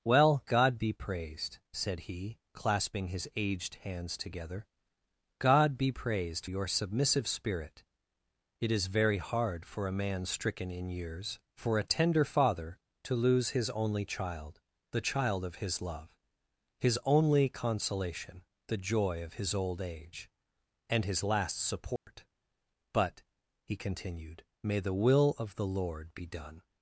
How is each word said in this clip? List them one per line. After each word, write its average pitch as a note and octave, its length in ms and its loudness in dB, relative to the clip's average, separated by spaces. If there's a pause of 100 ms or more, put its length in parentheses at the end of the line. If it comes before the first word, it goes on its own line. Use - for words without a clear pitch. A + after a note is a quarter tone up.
"Well, C#3+ 440 6
God B2 320 4
be A2 140 0
praised," E2 640 -6 (140)
said F2+ 280 -4
he, F#2+ 380 -8 (140)
clasping G2+ 560 -2
his F2+ 260 -6
aged G2 400 -2 (100)
hands F2+ 320 -6
together, F2 480 -8 (720)
"God C#3 400 6
be C3+ 140 0
praised F#2 540 -2
your F#2+ 240 -2
submissive A#2 580 0
spirit. - 560 -4 (800)
It A2+ 100 0
is G2+ 160 2
very G#2+ 300 4
hard F#2 480 -2
for G2+ 240 -4
a G2 100 -2
man G2 260 -2
stricken F#2 460 -4
in F2+ 180 -6
years, F2 500 -6 (180)
for A2+ 220 2
a G#2 100 -2
tender D#3+ 340 4
father F#2 560 2 (240)
to B2+ 140 -2
lose B2+ 320 4
his A#2+ 220 0
only G#2+ 340 0
child, E2 560 -6 (320)
the A#2 80 0
child G#2+ 420 0
of F2+ 140 -6
his F#2+ 240 -4
love, D#2+ 360 -8 (640)
his A#2+ 260 2
only D3 440 6
consolation, F#2+ 960 -4 (240)
the A2+ 80 0
joy F#2+ 440 0
of E2 120 -8
his G2 200 -4
old F#2 280 -2
age, E2 500 -10 (580)
and A2+ 160 2
his G2 200 -2
last G2+ 340 0
support, - 680 -8 (680)
but," F#2+ 300 0 (420)
he G#2+ 100 -4
continued, E2 680 -8 (180)
"may G#2 160 0
the F#2+ 160 -2
will C3+ 440 6
of A2 180 -8
the G#2 100 -2
Lord E2+ 480 -4
be F2 100 -10
done." D#2 380 -10 (180)